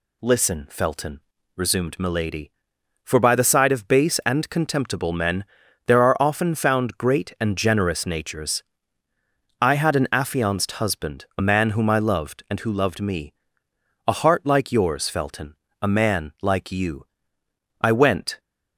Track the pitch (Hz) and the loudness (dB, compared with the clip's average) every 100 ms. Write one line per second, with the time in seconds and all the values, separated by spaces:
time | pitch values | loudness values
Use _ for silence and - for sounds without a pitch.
0 | _ _ 113 120 - 82 71 - 85 76 | _ _ 0 2 2 -4 -8 -4 -4 -4
1 | 80 73 _ _ _ - 90 95 85 - | -12 -12 _ _ _ -6 -2 -2 -2 -4
2 | 90 85 82 78 73 _ _ _ _ _ | -4 -2 -4 -8 -14 _ _ _ _ _
3 | - 127 120 123 123 143 135 131 98 135 | 0 4 6 4 4 4 4 2 2 2
4 | 160 - - 139 - 170 156 147 120 90 | 4 -2 -2 -2 -2 -4 -2 -4 -4 -4
5 | 87 85 85 92 95 _ _ _ - 123 | -2 -2 -2 -2 -8 _ _ _ 2 4
6 | 123 131 143 147 175 156 147 131 123 - | 4 4 0 0 -4 0 0 2 -2 -2
7 | 120 143 87 - 107 92 110 110 87 80 | 0 0 -2 -4 -2 0 2 2 2 -2
8 | 92 80 76 78 76 - _ _ _ _ | -4 -6 -8 -10 -8 -8 _ _ _ _
9 | _ _ _ _ _ _ 123 143 156 143 | _ _ _ _ _ _ 0 2 2 2
10 | - 123 139 135 104 101 - - 107 - | 2 0 -2 -2 0 0 -4 -4 -4 -4
11 | 78 69 - - 98 104 110 107 110 110 | -8 -10 -14 -4 2 2 2 0 2 2
12 | 110 90 73 - _ 101 117 98 95 - | 2 -2 -4 -14 _ -8 -4 -2 -2 -2
13 | 101 90 76 _ _ _ _ _ _ _ | -6 -6 -8 _ _ _ _ _ _ _
14 | - 107 156 170 143 139 - 117 90 71 | -4 0 0 0 2 0 2 0 0 -2
15 | - - 73 - 76 _ _ _ 101 101 | -6 -6 -6 -10 -16 _ _ _ -2 0
16 | 110 92 76 _ 98 95 - 92 90 67 | 0 -2 -6 _ -2 -2 -2 -4 -4 -6
17 | - _ _ _ _ _ _ _ 113 113 | -14 _ _ _ _ _ _ _ 0 4
18 | 139 90 - - _ _ _ | 4 2 -6 -14 _ _ _